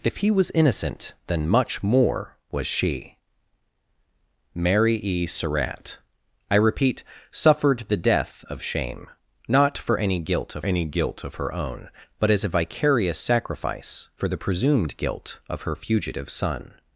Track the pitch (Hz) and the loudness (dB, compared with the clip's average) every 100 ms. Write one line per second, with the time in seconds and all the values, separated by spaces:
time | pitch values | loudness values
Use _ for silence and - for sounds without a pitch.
0 | - - 208 196 180 165 156 - 76 - | -2 0 2 2 2 4 4 4 -2 -4
1 | - - - 82 78 113 123 - 98 127 | -8 -8 -4 -2 2 2 2 -2 2 4
2 | 104 57 - _ _ 71 67 - 90 65 | 2 0 -8 _ _ -4 -2 0 0 -2
3 | - _ _ _ _ _ _ _ _ _ | -10 _ _ _ _ _ _ _ _ _
4 | _ _ _ _ _ 87 87 101 113 113 | _ _ _ _ _ -2 2 4 2 2
5 | 101 90 85 - 78 73 57 - - - | 0 -2 0 0 0 -2 -2 -4 -8 -8
6 | _ _ _ _ _ 104 110 - 135 - | _ _ _ _ _ 2 2 2 -2 -2
7 | - - _ - 156 147 143 123 113 101 | -12 -20 _ 2 4 4 2 0 -2 0
8 | 113 90 - - - 73 - 80 62 - | 2 2 0 -10 -12 -8 -4 -4 -4 -8
9 | - - _ _ - 131 143 - - 113 | -14 -20 _ _ 0 2 2 -2 -2 0
10 | 101 92 82 85 - 78 98 90 80 85 | 2 0 0 -2 -2 -6 0 0 0 0
11 | 69 - 71 - 69 87 73 50 - - | -2 -2 -10 -6 -6 -4 -6 -6 -12 -20
12 | - _ 104 104 101 85 82 - 147 131 | -20 _ 2 2 2 0 -2 0 2 2
13 | 90 80 - 120 - 71 55 53 - - | 2 0 0 0 0 -6 -4 -4 -4 -6
14 | - _ 92 85 - 90 131 139 80 - | -8 _ -2 0 -2 0 2 2 0 -2
15 | 71 50 - - - - - 76 - 110 | -4 -4 -8 -12 -10 -6 -4 -6 0 0
16 | - - 69 - 87 65 - - _ | 0 -6 -4 -2 -2 -4 -8 -20 _